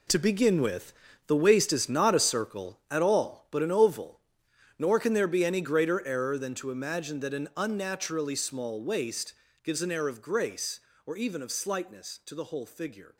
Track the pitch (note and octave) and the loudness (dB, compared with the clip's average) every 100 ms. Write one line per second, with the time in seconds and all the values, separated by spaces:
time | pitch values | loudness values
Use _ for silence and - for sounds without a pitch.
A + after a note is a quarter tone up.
0 | - E3+ G3+ G3 A#3 F3 A#2+ F2+ - _ | 0 2 2 4 4 4 2 -2 -10 _
1 | - - - D3+ F3+ G#3+ - C3+ - C3+ | -20 -20 0 4 8 6 6 0 0 2
2 | G#3+ E3+ - A#2+ G#2+ G2+ F#2 - _ D3+ | 4 4 2 0 -4 -8 -10 -14 _ 0
3 | F3 G#3 B2 - _ D3 D#3+ F#3+ A3 B2+ | 4 4 2 -8 _ -4 0 6 6 4
4 | D#2+ - _ _ _ _ _ - D#3+ A3 | -14 -16 _ _ _ _ _ -4 2 2
5 | A3+ G#3+ F#3+ F3+ F3 F#3 D#3 D#3 D#3+ F#3 | 4 2 2 2 2 0 2 2 2 0
6 | C#3 B2+ C3 C#3 C3 B2 C3+ B2+ C#3 E3+ | -2 -2 -2 -4 -6 -8 -8 -6 -6 -6
7 | D3 D3 C3+ C#3+ D3 - G#3+ G#3 F#3+ F#3 | -6 -6 -6 -6 -8 -4 -4 -2 -4 -6
8 | - D#3+ C#3+ C#3 - C3 A#2+ A2 B2+ G#3 | -4 -4 -4 -4 -6 -6 -6 -6 -4 -4
9 | A#2+ - - _ _ _ - D#3 F3+ E3 | -4 -6 -10 _ _ _ -6 -4 -4 -2
10 | D3 A#2 C3+ A3 C#3+ F2+ - - _ _ | -4 -6 -4 -2 -2 -4 -10 -10 _ _
11 | - E3+ A#3+ E3 B2 - G3 F#3+ F3+ G2+ | -12 -6 -6 -6 -8 -6 -4 -4 -6 -14
12 | - - - D3+ D#3 D3+ A2+ - D#3+ G#2+ | -16 -16 -12 -12 -8 -8 -10 -10 -12 -12
13 | D#2 | -20